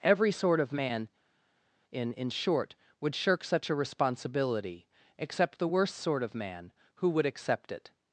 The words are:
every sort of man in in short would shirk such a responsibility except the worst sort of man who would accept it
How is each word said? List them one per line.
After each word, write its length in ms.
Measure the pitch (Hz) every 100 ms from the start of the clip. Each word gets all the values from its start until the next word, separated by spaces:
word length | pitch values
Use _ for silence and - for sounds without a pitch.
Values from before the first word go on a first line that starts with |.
every 280 | 175 196 214
sort 320 | - 185 160
of 100 | 139
man 380 | 143 135 117 110 _ _ _ _ _ _ _ _
in 180 | 127 117
in 140 | 117 127
short 460 | - - 151 - - _ _
would 160 | 147
shirk 280 | - - 185
such 260 | - 165 -
a 60 |
responsibility 1120 | 147 135 - 135 123 127 135 131 110 98 87 _ _ _
except 440 | - 156 - 175 -
the 80 | 170
worst 300 | 180 190 -
sort 280 | 170 139
of 100 | 117
man 380 | 117 98 87 87 _ _ _
who 140 | 180
would 160 | 160 143
accept 440 | - - 117 -
it 200 | 95 - _ _